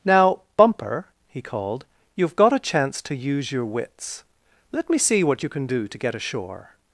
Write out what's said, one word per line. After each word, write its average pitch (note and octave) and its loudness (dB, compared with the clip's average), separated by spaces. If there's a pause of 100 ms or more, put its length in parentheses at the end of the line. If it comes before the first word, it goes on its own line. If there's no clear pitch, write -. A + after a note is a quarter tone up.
Now, F#3+ 4 (180)
Bumper," F3+ 4 (240)
he C3 -12
called,'' G#2+ -6 (300)
you've F3 0
got A3 6
a C4 0
chance C#3 -2
to D3+ -8
use C#3 -4
your B2 -2
wits. - -8 (480)
Let D#4+ -6
me E4 2
see G#3+ 2
what D3 2
you D3 -4
can C#3 -6
do B2 -2
to - -14
get A#2 -4
ashore." F#2+ -10 (240)